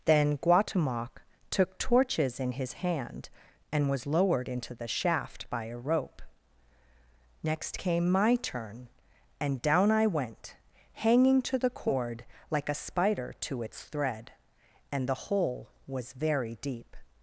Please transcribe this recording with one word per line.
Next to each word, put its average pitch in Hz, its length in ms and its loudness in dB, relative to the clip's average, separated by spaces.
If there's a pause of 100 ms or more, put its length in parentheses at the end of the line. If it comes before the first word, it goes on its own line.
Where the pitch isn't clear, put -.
Then 147 320 4
Guatemoc 160 840 2 (300)
took - 260 0
torches 240 640 2
in 127 140 -2
his 127 200 -4
hand, 139 560 -4 (420)
and 147 180 2
was 139 180 -2
lowered 147 420 2
into 123 240 -6
the 117 140 -8
shaft - 640 -2
by 113 160 -4
a 117 120 -8
rope. 135 460 -2 (1200)
Next - 360 -4
came 175 320 2
my 208 280 4
turn, 120 520 -8 (520)
and 139 200 0
down 180 300 4
I 220 160 4
went, 143 480 -4 (380)
hanging 254 500 6
to - 160 -2
the 247 100 0
cord 120 540 -2 (260)
like 147 200 0
a 147 60 -2
spider 175 680 -2
to 127 200 -4
its - 220 -8
thread, 127 480 -4 (600)
and 135 160 0
the - 200 -4
hole 131 420 0 (160)
was 131 280 -8
very 131 420 -2
deep. 120 400 -8 (280)